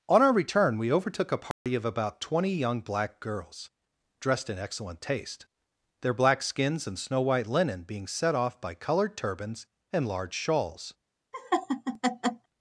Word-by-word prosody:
On - - +9
our 270 -1 +9
return 195 - +4
we 115 +2 0
overtook 190 +2 +1
a 135 - +3
party 125 -1 -6
of 120 -2 0
about 115 -2 -2
twenty 175 +5 +1
young 120 -7 0
black 105 0 -3
girls, 105 -5 -8 0.5
dressed 130 -2 +1
in 105 - -5
excellent 90 -3 -7
taste; - - -4 0.6
their 125 -1 +1
black 135 +1 +5
skins 140 +3 0
and 95 -4 -7
snow 130 +8 0
white 130 -3 +2
linen 135 - +1
being 95 +2 -9
set 165 +6 +1
off 125 0 0
by - - -7
coloured 200 +7 0
turbans 105 +3 -5 0.2
and 165 -9 +1
large 95 -2 -4
shawls. 160 -1 -1
125 Hz, 155 wpm, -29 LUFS, 105-155 Hz, 0.6 s, On